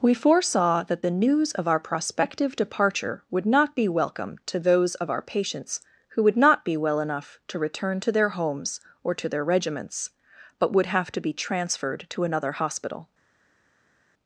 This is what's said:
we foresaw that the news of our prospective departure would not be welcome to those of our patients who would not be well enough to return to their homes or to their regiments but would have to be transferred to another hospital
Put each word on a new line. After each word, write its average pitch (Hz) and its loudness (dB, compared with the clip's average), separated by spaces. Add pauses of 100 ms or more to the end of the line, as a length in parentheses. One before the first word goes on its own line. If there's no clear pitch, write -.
we 240 6
foresaw 208 4
that 170 -4
the 180 0
news 277 2
of 170 -4
our 165 2
prospective - -2
departure 196 -2
would 180 -2
not 285 4
be 220 2
welcome 139 -2
to - -4
those 180 4
of 160 -4
our 127 -2
patients - -6 (300)
who 220 0
would 214 6
not 285 6
be 165 -2
well 151 0
enough 151 -8 (100)
to 175 -6
return 190 -4
to 220 -2
their 214 4
homes 165 -4 (240)
or 175 -2
to - -6
their 147 -2
regiments 165 -2 (460)
but - 0
would 185 4
have 180 -2
to - -6
be 160 -4
transferred 170 -4
to - -4
another 156 -2
hospital - -6 (1160)